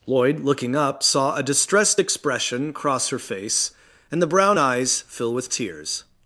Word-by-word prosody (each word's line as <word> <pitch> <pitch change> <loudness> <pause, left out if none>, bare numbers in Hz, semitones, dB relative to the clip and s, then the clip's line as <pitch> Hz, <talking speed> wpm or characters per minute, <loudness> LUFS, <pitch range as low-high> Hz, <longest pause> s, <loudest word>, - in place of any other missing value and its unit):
Lloyd, 130 +3 +1
looking 135 -2 -1
up, 140 -2 -1
saw 140 +1 +3
a 145 - -2
distressed 195 +10 +4
expression 145 -5 -1
cross - - -1
her - - -5
face - - -2 0.4
and 165 - -2
the 175 - +3
brown 195 +4 +4
eyes 130 0 +2
fill 120 -1 -5
with 125 +1 -5
tears. 75 0 -5
140 Hz, 165 wpm, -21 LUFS, 130-155 Hz, 0.4 s, distressed